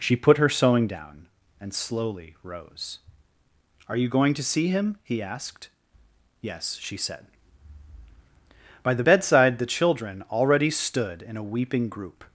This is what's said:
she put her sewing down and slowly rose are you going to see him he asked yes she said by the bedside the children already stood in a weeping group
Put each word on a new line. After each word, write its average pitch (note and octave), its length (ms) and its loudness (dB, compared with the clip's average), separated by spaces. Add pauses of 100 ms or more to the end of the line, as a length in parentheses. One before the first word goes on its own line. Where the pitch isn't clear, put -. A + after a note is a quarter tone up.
she - 140 2
put D3 240 6
her D3 100 4
sewing A#2+ 380 4
down D#2 400 -12 (320)
and G2+ 160 -12
slowly G#2 680 -6
rose - 600 -14 (880)
are A2 80 -6
you B2 140 0
going C3+ 240 4
to C#3+ 180 -6
see D#3+ 160 0
him G3+ 360 -2
he A2+ 180 -4
asked - 480 -12 (720)
yes F2+ 400 -8
she - 160 -10
said - 300 -10 (1600)
by B2+ 100 2
the B2 80 0
bedside C3+ 580 6
the B2 160 -4
children A2+ 560 -2
already C#3+ 400 2
stood G2+ 520 -4
in A2 160 -12
a G#2 120 -8
weeping A#2+ 380 -2
group G2 360 -12 (100)